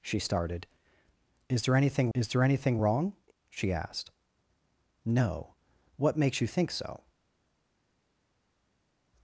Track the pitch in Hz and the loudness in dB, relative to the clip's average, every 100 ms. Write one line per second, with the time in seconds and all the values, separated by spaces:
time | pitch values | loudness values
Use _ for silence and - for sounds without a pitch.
0 | - 104 - 92 85 87 - _ _ _ | -4 -4 0 -2 -2 -6 -10 _ _ _
1 | _ _ _ _ _ 123 127 131 139 139 | _ _ _ _ _ -2 2 4 4 2
2 | 123 123 113 123 131 135 131 117 107 117 | 0 0 0 2 2 2 0 2 2 2
3 | 185 - _ _ _ - 98 85 - - | -2 -6 _ _ _ -4 -2 -2 -6 -12
4 | - _ _ _ _ _ _ _ _ _ | -14 _ _ _ _ _ _ _ _ _
5 | 113 120 113 78 - _ _ _ _ - | -2 0 0 -4 -10 _ _ _ _ 0
6 | 143 156 139 - 117 - 170 - - - | 0 2 0 0 -2 0 -2 -4 -10 -12
7 | _ _ _ _ _ _ _ _ _ _ | _ _ _ _ _ _ _ _ _ _
8 | _ _ _ _ _ _ _ _ _ _ | _ _ _ _ _ _ _ _ _ _
9 | _ _ | _ _